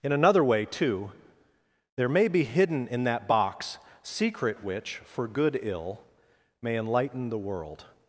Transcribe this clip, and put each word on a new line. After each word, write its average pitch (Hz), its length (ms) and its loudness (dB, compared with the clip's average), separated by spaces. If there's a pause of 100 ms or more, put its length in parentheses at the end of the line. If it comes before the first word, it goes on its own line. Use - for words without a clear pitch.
"In 143 80 0
another 170 320 6
way, 110 220 4
too, 101 460 -2 (840)
there 123 140 0
may 185 180 4
be 175 160 2
hidden 139 440 0
in 120 180 -4
that 117 240 -2
box 107 500 0 (240)
secret 135 640 -4
which, 98 400 -6
for 120 240 -6
good 135 340 0
ill, 95 400 -6 (600)
may 113 160 -2
enlighten 123 520 -2
the 113 80 -4
world. 87 480 -8 (220)